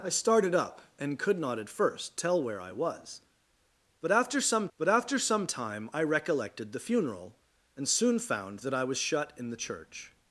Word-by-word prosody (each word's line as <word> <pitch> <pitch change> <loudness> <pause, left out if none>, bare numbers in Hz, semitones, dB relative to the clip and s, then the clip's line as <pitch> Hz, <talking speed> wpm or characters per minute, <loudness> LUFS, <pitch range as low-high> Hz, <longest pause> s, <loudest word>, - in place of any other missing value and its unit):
I 180 - -4
started 190 +1 +4
up, 180 - 0 0.2
and 140 0 -4
could 205 -1 +2
not 125 -8 -3
at 105 -1 -9
first - - -1
tell 175 +1 +2
where 110 -7 -5
I 90 0 -12
was; - - -5 0.8
but 165 - -1
after 250 +4 +4
some 220 -5 +3
but 160 - -1
after 240 +4 +4
some 215 -6 +2
time 110 -7 -5
I 155 +2 -1
recollected 150 -7 -1
the - - -7
funeral, 225 - -2 0.4
and 140 -1 -4
soon 235 0 +5
found 100 - -4
that 135 +2 -5
I 130 0 +1
was 130 +1 -2
shut 150 +3 0
in 120 -1 -8
the 115 - -8
church. - - -9
155 Hz, 190 wpm, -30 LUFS, -, 0.8 s, soon